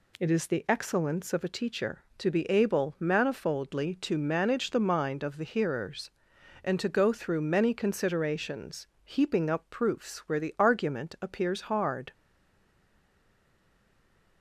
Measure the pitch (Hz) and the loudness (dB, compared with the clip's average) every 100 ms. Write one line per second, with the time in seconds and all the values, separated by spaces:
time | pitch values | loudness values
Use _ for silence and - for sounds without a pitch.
0 | _ - 165 165 - 165 - 233 - 196 | _ -2 2 2 2 -2 2 0 0 0
1 | 151 165 - 175 185 - 240 - 113 - | 2 -2 -2 -4 -2 -4 -6 -4 -6 -6
2 | _ - 190 160 - 196 226 160 139 - | _ -4 0 0 2 4 4 4 0 -2
3 | 170 196 262 254 170 143 135 143 151 185 | 2 2 2 0 -2 -2 -2 -4 -4 -6
4 | - 160 147 165 202 262 - 247 202 170 | -2 -2 0 2 2 0 0 0 2 2
5 | 139 139 147 147 160 220 202 127 95 - | 0 -2 -6 -6 -4 -2 0 -2 -4 -8
6 | - _ _ _ - - - 185 190 190 | -16 _ _ _ -20 -10 -2 0 2 4
7 | 202 226 - 160 151 180 226 233 202 196 | 4 2 -2 -2 2 2 2 2 -2 0
8 | 190 170 156 156 - 135 - - - _ | -2 0 0 -2 -6 -10 -10 -14 -18 _
9 | - - 294 190 156 160 _ - 233 139 | -6 0 2 2 2 0 _ -2 0 0
10 | - - - 151 156 - 214 240 156 123 | -8 -16 -4 -2 -2 4 4 4 0 -2
11 | 151 - 190 - 180 196 - 220 170 127 | -6 -8 -10 -2 -2 -2 -2 0 0 -2
12 | 127 _ _ _ _ _ _ _ _ _ | -10 _ _ _ _ _ _ _ _ _
13 | _ _ _ _ _ _ _ _ _ _ | _ _ _ _ _ _ _ _ _ _
14 | _ _ _ _ | _ _ _ _